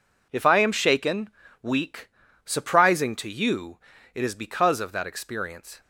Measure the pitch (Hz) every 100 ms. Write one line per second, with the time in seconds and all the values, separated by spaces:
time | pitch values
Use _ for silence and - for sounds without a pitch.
0 | _ _ _ 127 151 180 214 214 170 139
1 | 151 165 214 _ - _ 113 131 135 -
2 | - _ _ _ - 151 - 170 185 170
3 | 131 110 110 107 226 110 85 85 _ -
4 | _ - 123 98 110 - 180 127 98 95
5 | 90 - - 113 90 85 - -